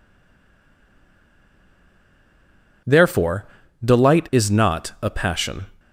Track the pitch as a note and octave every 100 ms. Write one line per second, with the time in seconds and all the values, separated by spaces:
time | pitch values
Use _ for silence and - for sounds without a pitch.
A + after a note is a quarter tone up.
0 | _ _ _ _ _ _ _ _ _ _
1 | _ _ _ _ _ _ _ _ _ _
2 | _ _ _ _ _ _ _ _ - D3
3 | F3 - E2+ F#2+ - - _ _ A#2 A#2+
4 | C3+ D#3+ - B2+ G#2 G#2 G#2+ D#2+ - -
5 | A2 - G2 D#2+ - - F#2+ _ _